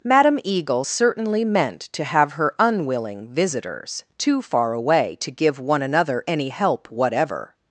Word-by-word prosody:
Madam 280 +3 +6
Eagle 175 -10 -1
certainly 220 - +1
meant 195 - 0
to 155 - -7
have 150 -1 +3
her 150 0 -1
unwilling 130 - 0
visitors 190 - -4
too 285 -2 +1
far 120 - 0
away 135 +8 +1
to - - -4
give 145 +1 0
one 145 +3 0
another 135 -1 0
any 150 -6 -2
help - - -1
whatever. - - -2
155 Hz, 150 wpm, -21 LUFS, 135-220 Hz, -, Madam